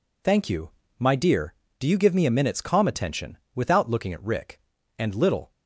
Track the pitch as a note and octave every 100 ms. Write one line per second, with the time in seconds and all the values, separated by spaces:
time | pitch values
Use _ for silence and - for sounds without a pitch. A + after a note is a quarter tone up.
0 | _ _ F#3+ G#3 - E2+ D#2+ _ _ _
1 | B2+ C3+ F3 G#2 D2+ _ _ _ C3+ F#3+
2 | G3+ F#3 D3 A#2+ C#3 - - F#3 F#3+ -
3 | F2 - C#2+ - _ B2 B2 F#3 A#2+ A#2
4 | F#2+ E2+ G2+ G2+ - - _ _ _ -
5 | A2+ G2 F3+ G2 C#2+ _